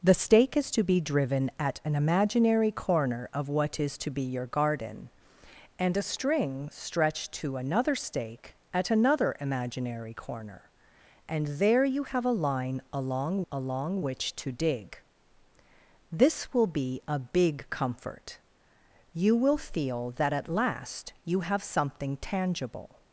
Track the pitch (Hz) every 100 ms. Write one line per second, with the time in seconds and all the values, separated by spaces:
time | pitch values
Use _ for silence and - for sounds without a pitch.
0 | 175 180 - 220 262 294 277 - 180 180
1 | 151 143 131 135 135 - 143 - 156 143
2 | 151 180 208 240 226 226 220 214 - 170
3 | 135 120 123 139 143 147 147 - 147 -
4 | - 135 131 127 127 147 151 151 110 101
5 | 123 _ _ - - - - - 185 185
6 | - - 262 311 151 135 147 - - 170
7 | 156 - - - 147 131 127 190 262 269
8 | - 139 113 117 - _ _ 180 185 220
9 | 247 294 175 - 139 131 123 131 123 117
10 | 113 113 - 117 107 95 _ _ _ _
11 | - _ - 156 147 143 208 240 277 269
12 | 277 254 247 226 147 131 127 131 - 139
13 | 131 131 147 196 180 139 131 131 147 196
14 | 143 127 - - 139 123 160 123 95 -
15 | _ _ _ - _ _ _ - _ _
16 | _ 160 277 - - 247 214 151 127 127
17 | - 147 123 180 175 143 - - 131 120
18 | - - - - _ _ _ _ _ _
19 | _ 165 196 233 269 294 - 165 135 120
20 | 123 123 147 143 147 170 240 123 - -
21 | - - - 185 170 202 - 175 143 -
22 | 139 139 - 190 185 175 127 101 - -
23 | _